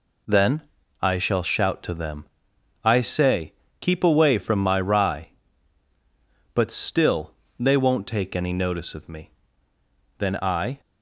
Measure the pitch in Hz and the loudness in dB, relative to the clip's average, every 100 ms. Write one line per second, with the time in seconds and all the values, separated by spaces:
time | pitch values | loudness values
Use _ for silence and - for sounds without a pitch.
0 | _ _ - 101 101 151 - _ _ _ | _ _ 2 4 4 0 -8 _ _ _
1 | 95 92 - 98 87 - 98 - - 82 | -2 0 0 -2 -2 -2 -2 -2 -8 -6
2 | 80 76 - _ _ _ _ _ 113 123 | -6 -8 -14 _ _ _ _ _ 2 2
3 | 120 - 135 101 78 _ _ _ - 180 | 2 2 2 2 -4 _ _ _ -2 0
4 | 175 151 151 110 - 101 95 95 95 104 | 2 4 4 2 0 0 2 0 0 2
5 | 98 76 82 _ _ _ _ _ _ _ | 0 -2 -12 _ _ _ _ _ _ _
6 | _ _ _ _ _ - 110 - - 160 | _ _ _ _ _ -2 -2 -2 -2 2
7 | 151 85 76 _ _ - 123 139 131 127 | 2 0 -6 _ _ -2 2 2 2 0
8 | 98 110 92 90 90 90 92 87 80 80 | -2 -4 -2 -4 -4 -2 -2 -4 -6 -12
9 | - 80 80 _ _ _ _ _ _ _ | -12 -16 -16 _ _ _ _ _ _ _
10 | _ _ 98 95 95 87 101 139 _ _ | _ _ -4 -2 -2 -2 -4 -8 _ _